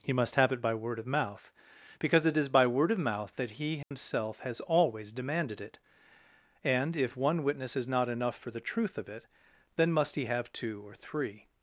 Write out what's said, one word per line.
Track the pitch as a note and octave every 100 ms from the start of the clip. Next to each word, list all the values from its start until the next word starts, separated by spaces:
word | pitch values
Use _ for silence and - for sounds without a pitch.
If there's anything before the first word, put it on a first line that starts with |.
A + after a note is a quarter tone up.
He | -
must | B2+ A#2+
have | - C3
it | B2+
by | A#2
word | A2+ A2+ A2+
of |
mouth, | A2+ D3 A2 G#2 - _ - - - -
because | D3+ E3
it | D#3 D3+
is | C#3
by | C3+
word | B2 B2 E3+
of | G#3+
mouth | C3 G#2 G#2
that | - A#2+
he | A2+ D3+ D#3
himself | C#3 C3+ - B2+ A2 A2
has | C3 A#2
always | - E3 D#3 A2 G#2+
demanded | A2+ C3 E3 C#3+ G2+
it, | G2+ - _ _ - - - _ _ _
and | C#3+ B2+ C#3+
if | E3 B2 B2+
one | C3+ E3+
witness | C#3 C#3+ C3
is | C3+ B2
not | B2+ B2
enough | A#2 B2 -
for | B2
the | A2+
truth | - - A3 -
of | G2+
it | A2 _ _ _ _ _
then | - E3
must | D#3+ C#3+
he | -
have | A#2 B2 A#2
two | - A#2 G#2 G2+
or |
three. | G2+ - D3+ B2 G#2+ _ _